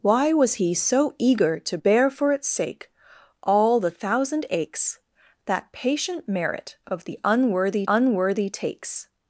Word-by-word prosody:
Why 250 +9 +3
was 260 -6 +4
he 180 -6 0
so 265 - +2
eager 220 -11 +3
to 180 - -5
bear 215 - +4
for 285 +1 0
its 280 0 -1
sake - - -3 0.5
"all 215 +4 +4
the 175 - 0
thousand 260 - -2
aches - - -3 0.5
That - - -3
patient 300 - -3
merit 180 -5 -4
of 185 -3 -6
the - - -11
unworthy 205 -3 +2
unworthy 205 -3 +2
takes"? - - -7
225 Hz, 140 wpm, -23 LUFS, 195-270 Hz, 0.5 s, was